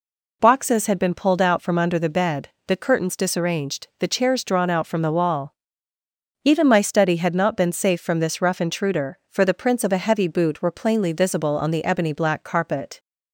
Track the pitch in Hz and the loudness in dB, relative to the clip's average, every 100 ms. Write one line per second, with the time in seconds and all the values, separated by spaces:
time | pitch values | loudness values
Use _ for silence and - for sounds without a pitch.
0 | _ _ _ _ 220 269 - 226 214 185 | _ _ _ _ 4 4 0 -2 0 0
1 | 185 175 196 180 185 170 - 175 170 175 | 0 0 0 2 2 0 0 0 0 0
2 | 160 165 175 143 - _ - 190 - 254 | -2 0 -2 -4 -8 _ -4 -4 0 0
3 | 180 - 185 175 175 170 139 - - _ | 0 -4 -4 -2 -2 -2 -4 -10 -14 _
4 | 175 - 254 262 - 185 180 170 156 170 | -4 0 0 0 0 0 0 -2 -2 -2
5 | 160 160 175 151 143 _ _ _ _ _ | 0 0 0 -2 -6 _ _ _ _ _
6 | _ _ _ _ 269 311 294 214 208 214 | _ _ _ _ 2 4 6 4 4 2
7 | 190 170 175 175 202 226 175 - 202 175 | 2 2 0 0 -2 0 -2 0 -2 0
8 | - 165 160 - 180 185 170 - 196 175 | -2 -2 -2 0 -2 0 -4 -2 -2 -2
9 | 135 - _ - 190 180 247 247 202 185 | -4 -10 _ 0 0 2 -2 0 0 -2
10 | 185 214 180 175 165 147 175 - 226 220 | 0 0 0 0 0 0 -6 -2 -2 0
11 | 180 160 185 170 151 147 156 160 - 185 | -2 0 0 0 -2 -2 -2 -2 -2 -2
12 | 165 143 160 151 - 170 165 143 - - | -2 -2 -2 -2 -4 -4 -2 -6 -8 -16
13 | _ _ _ | _ _ _